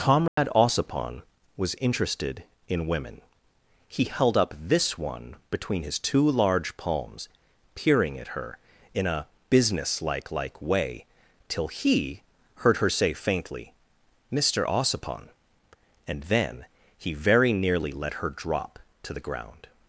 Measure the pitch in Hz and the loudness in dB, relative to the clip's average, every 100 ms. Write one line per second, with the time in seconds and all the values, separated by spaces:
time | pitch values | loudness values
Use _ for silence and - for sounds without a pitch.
0 | - 143 165 - 147 107 120 - - 69 | 4 4 4 0 2 4 6 4 -2 -4
1 | 60 62 - _ _ - 92 - 123 120 | -6 -8 -16 _ _ -4 -4 0 -2 0
2 | 85 - 71 65 - _ _ 87 80 82 | -2 -2 -6 -6 -14 _ _ -4 0 -2
3 | 62 53 _ _ _ _ _ _ _ - | -4 -16 _ _ _ _ _ _ _ -2
4 | - - 127 104 90 73 80 170 - - | -2 2 4 4 0 -2 0 0 0 -4
5 | 85 60 60 - _ - - 95 82 - | -6 -6 -12 -18 _ -8 -2 -4 -4 -6
6 | - 135 151 127 101 92 80 - 90 76 | 0 4 4 4 4 2 -2 -6 -4 -4
7 | 58 55 - _ _ _ _ - 156 135 | -4 -14 -18 _ _ _ _ -2 2 2
8 | 82 65 - - 58 - _ - - 104 | 2 -4 -10 -8 -10 -14 _ -20 -6 -2
9 | 92 78 - _ _ 131 113 87 - - | 0 -2 -6 _ _ 4 4 0 -4 -4
10 | 78 69 - 76 69 - 76 95 69 58 | -2 -4 -4 -6 -6 -8 0 0 0 -6
11 | - _ _ _ _ - 78 - 277 220 | -16 _ _ _ _ -4 -4 -2 0 2
12 | 67 71 _ _ _ - 120 107 98 - | 0 -10 _ _ _ 2 2 4 0 2
13 | 92 - - 92 - 64 57 _ _ _ | 0 0 -2 -2 -4 -12 -12 _ _ _
14 | _ _ _ 135 143 - - 101 131 - | _ _ _ -2 0 0 0 0 0 -4
15 | - 57 - _ _ _ _ - _ _ | -6 -10 -12 _ _ _ _ -20 _ _
16 | - 73 78 113 76 60 - _ _ _ | -8 -8 0 0 0 -6 -18 _ _ _
17 | 90 73 82 117 127 101 92 87 76 67 | -8 0 4 6 6 4 2 2 0 -4
18 | 73 - 82 69 80 73 - - - _ | -6 -4 -6 -6 -2 -2 -4 -16 -20 _
19 | - 69 73 64 55 - - _ | -10 -8 -6 -8 -8 -16 -20 _